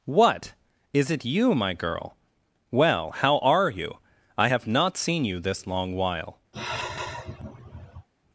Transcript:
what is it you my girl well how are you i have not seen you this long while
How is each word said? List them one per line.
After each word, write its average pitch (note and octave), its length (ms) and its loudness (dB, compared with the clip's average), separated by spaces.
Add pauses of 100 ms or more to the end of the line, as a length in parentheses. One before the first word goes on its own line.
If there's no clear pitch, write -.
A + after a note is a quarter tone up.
what C#3+ 500 2 (380)
is C#3+ 180 2
it D3+ 140 -2
you G#3 280 2
my G2 220 0
girl E2 420 -4 (540)
well A#2 400 2
how C#3 260 2
are E3+ 320 4
you F2 300 -8 (360)
i G#2+ 120 4
have B2 200 2
not D3+ 320 0
seen E3 280 -2
you F2+ 160 -2
this F#2+ 260 -4
long F#2 300 -4
while F2 420 -4 (2000)